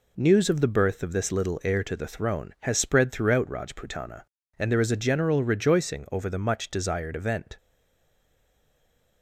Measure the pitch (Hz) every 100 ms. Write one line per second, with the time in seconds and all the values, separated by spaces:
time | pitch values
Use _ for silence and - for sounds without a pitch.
0 | _ - 139 202 190 156 135 104 98 -
1 | 87 95 - 98 92 85 95 98 92 85
2 | 76 - 113 90 50 - - 113 - 135
3 | 127 - 110 127 - 64 - - - -
4 | 60 57 - _ _ _ 110 117 113 110
5 | 123 139 160 147 120 107 143 175 - 73
6 | 71 95 95 92 107 110 - 98 92 87
7 | 80 78 107 113 - - _ _ _ _
8 | _ _ _ _ _ _ _ _ _ _
9 | _ _